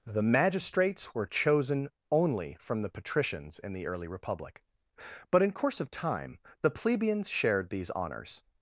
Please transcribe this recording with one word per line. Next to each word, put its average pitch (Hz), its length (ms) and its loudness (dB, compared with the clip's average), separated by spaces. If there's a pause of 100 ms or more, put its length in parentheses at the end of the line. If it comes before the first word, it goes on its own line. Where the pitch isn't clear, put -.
The 107 200 0
magistrates 180 880 2
were 110 140 -2
chosen 143 600 2 (220)
only 117 500 2
from 110 220 -2
the 101 80 -4
patricians 82 680 -4
in 101 140 -8
the 92 120 -6
early 87 220 -4
republic; 87 560 -8 (680)
but 180 120 6
in 196 100 4
course 277 300 -2
of 135 100 -6
time 76 480 -6 (220)
the 156 80 6
plebeians 214 600 0
shared 98 440 2
these 92 180 -4
honors. 73 540 -6 (180)